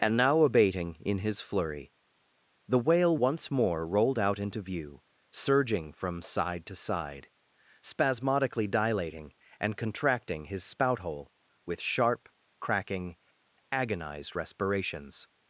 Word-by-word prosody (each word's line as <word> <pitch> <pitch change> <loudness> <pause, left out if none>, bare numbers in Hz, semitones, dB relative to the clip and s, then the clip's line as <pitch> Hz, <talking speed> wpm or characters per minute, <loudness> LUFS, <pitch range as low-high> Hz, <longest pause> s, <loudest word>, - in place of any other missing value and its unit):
And 110 +1 +4
now 135 +6 +6
abating 90 - +4
in 100 +3 -1
his 105 +1 -2
flurry, 75 -8 -4 0.7
the 125 - +4
whale 170 +5 +5
once 145 +1 +1
more 85 - +1
rolled 105 +9 +3
out 100 -1 +2
into 100 +1 -4
view; 80 -8 -8 0.3
surging 115 - +2
from 85 +1 -5
side 85 0 -2
to 95 - -8
side; 75 - -3 0.5
spasmodically 130 -4 +1
dilating 90 - -1 0.3
and 105 -1 -1
contracting 115 - -1
his 90 +5 -6
spout 125 +3 +1
hole, 70 -2 -9 0.3
with - - -6
sharp, - - +1 0.3
cracking, 90 -3 -2 0.6
agonized 85 - -3
respirations. 95 -7 -3
100 Hz, 120 wpm, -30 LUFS, 85-125 Hz, 0.7 s, now